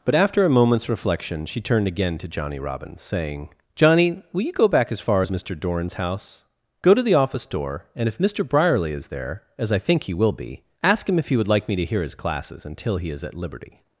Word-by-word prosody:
But -, -, +2 dB
after 200 Hz, 0 st, +4 dB
a -, -, +4 dB
moment's 120 Hz, -3 st, +4 dB
reflection 85 Hz, -7 st, -3 dB
she 120 Hz, -, -6 dB
turned 110 Hz, -2 st, +1 dB
again 90 Hz, -2 st, -2 dB
to 90 Hz, -, -10 dB
Johnny 75 Hz, -4 st, -6 dB
Robbins, 70 Hz, -1 st, -9 dB
saying: 75 Hz, -3 st, -6 dB, 0.3 s
"Johnny, 170 Hz, +4 st, +5 dB
will 180 Hz, -, -1 dB
you 325 Hz, -, -3 dB
go 220 Hz, -, +5 dB
back 125 Hz, -, +2 dB
as 110 Hz, -, -4 dB
far 100 Hz, -4 st, +2 dB
as 95 Hz, 0 st, 0 dB
Mister 95 Hz, 0 st, -5 dB
Doran's 85 Hz, +1 st, -4 dB
house? 95 Hz, +1 st, -6 dB, 0.4 s
Go 180 Hz, -, +8 dB
to 255 Hz, -, +5 dB
the 225 Hz, -6 st, +3 dB
office 135 Hz, -3 st, +2 dB
door, 70 Hz, 0 st, -6 dB
and 115 Hz, -, -1 dB
if 110 Hz, -1 st, -4 dB
Mister 200 Hz, +1 st, +1 dB
Brierly 145 Hz, -, +2 dB
is 70 Hz, -2 st, -9 dB
there, -, -, -8 dB
as 110 Hz, -1 st, -2 dB
I 100 Hz, -, +3 dB
think 170 Hz, -, +1 dB
he 95 Hz, -, -6 dB
will 105 Hz, +5 st, +2 dB
be, -, -, -12 dB, 0.2 s
ask 205 Hz, +5 st, +3 dB
him 185 Hz, -3 st, +3 dB
if 160 Hz, -, -2 dB
he 130 Hz, -, +3 dB
would 110 Hz, -2 st, 0 dB
like 105 Hz, -1 st, +2 dB
me 105 Hz, -, -2 dB
to 90 Hz, -2 st, -1 dB
hear -, -, -2 dB
his -, -, -6 dB
classes -, -, -7 dB
until 95 Hz, +7 st, -4 dB
he 90 Hz, -1 st, -6 dB
is 70 Hz, -2 st, -7 dB
at -, -, -8 dB
liberty." 85 Hz, -8 st, -11 dB
105 Hz, 240 wpm, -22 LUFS, -, 0.4 s, Go